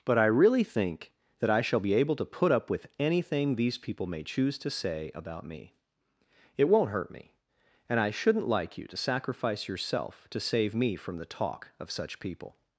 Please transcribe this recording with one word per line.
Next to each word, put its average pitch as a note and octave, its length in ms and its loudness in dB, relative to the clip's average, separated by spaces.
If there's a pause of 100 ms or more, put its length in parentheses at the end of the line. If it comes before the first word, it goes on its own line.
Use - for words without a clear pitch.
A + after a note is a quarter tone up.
But B2 120 4
I A2 80 8
really F#3+ 380 6
think F#2 500 -2 (260)
that G#2+ 100 2
I G#2+ 120 4
shall B2 180 0
be G2 140 0
able C#3 240 2
to - 80 -4
put - 260 0
up A#2 180 2
with F2+ 180 -4 (100)
anything D3 580 0
these A#2+ 220 0
people - 280 -6
may E2 180 -6
choose C3+ 360 -2
to D3 100 -6
say D#2 440 -4
about E2 320 -10
me. D#2 280 -14 (840)
It C#3 80 6
won't F3 260 4
hurt G2+ 180 -2
me, - 260 -18 (520)
and A#2+ 120 2
I G#2+ 100 2
shouldn't G#3+ 380 2
like F#2+ 300 -2
you - 100 -10
to - 100 -12
sacrifice B2+ 720 -4
yourself F2+ 600 -6
to A2+ 100 -6
save A2 360 0
me A#2 200 0
from F2 220 -8
the E2 80 -8
talk - 440 -6 (100)
of - 100 -10
such - 300 -8
people. - 360 -10 (220)